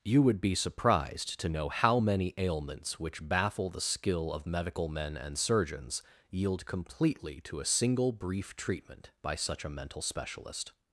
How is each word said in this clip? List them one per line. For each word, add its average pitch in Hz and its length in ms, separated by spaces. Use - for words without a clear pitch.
You 131 200
would 110 180
be 95 140
surprised - 840
to - 80
know 76 200
how 123 300
many 101 400
ailments 78 640
which 80 260
baffle 92 420
the - 120
skill 82 520
of 78 140
medical 85 400
men 76 300
and 73 200
surgeons 76 680
yield 92 340
completely 90 760
to - 180
a 69 60
single 127 480
brief 95 420
treatment - 560
by 76 140
such - 300
a - 40
mental 71 320
specialist. - 680